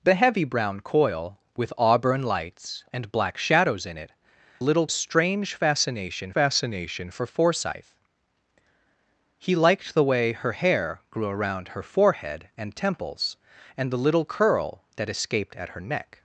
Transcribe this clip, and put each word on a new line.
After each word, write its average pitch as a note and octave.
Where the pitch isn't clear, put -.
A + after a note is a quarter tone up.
The F#3
heavy G#3
brown G#2+
coil, G2
with A#2
auburn B2
lights F#2
and A#2
black G#2+
shadows D#3
in E2
it, D2+
little D#3
a -
strange F#3
fascination A2+
fascination G2
for -
Forsyth. -
He -
liked E3+
the D#3
way A#2+
her A2+
hair G2+
grew G#2+
around G2
her F#2+
forehead D#2+
and G#2+
temples, F2+
and C3
the B2+
little D#3
curl C3+
that G#2
escaped -
at F2+
her F2
neck. -